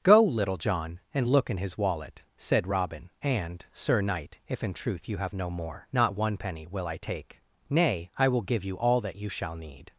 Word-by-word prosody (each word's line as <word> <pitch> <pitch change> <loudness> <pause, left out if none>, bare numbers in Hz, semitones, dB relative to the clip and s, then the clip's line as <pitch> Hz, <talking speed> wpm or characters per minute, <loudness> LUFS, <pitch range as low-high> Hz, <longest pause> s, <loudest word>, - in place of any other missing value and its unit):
"Go, 210 +4 +11
Little 105 - +1
John, 85 -1 -2
and 130 -4 +1
look 130 -1 +4
in 100 - -1
his 95 0 -4
wallet," 95 -7 -2
said - - +3
Robin, 90 -2 -2
"and, 90 -11 -1
Sir 125 -7 +2
Knight, 90 -6 -3
if - - -4
in - - -1
truth - - -4
you - - -3
have - - -4
no 95 -2 -3
more, 85 -2 -7
not 100 - +4
one 105 -1 0
penny 85 -5 -6
will 90 0 -4
I 80 - -3
take; - - -8 0.3
nay, 135 - +3
I 135 0 +6
will 125 -1 +3
give 110 -1 -1
you 95 -1 -4
all 120 +1 +4
that 105 -2 -6
you 105 +1 -6
shall 90 -4 -3
need." 75 -3 -13
95 Hz, 215 wpm, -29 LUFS, 85-120 Hz, 0.3 s, Go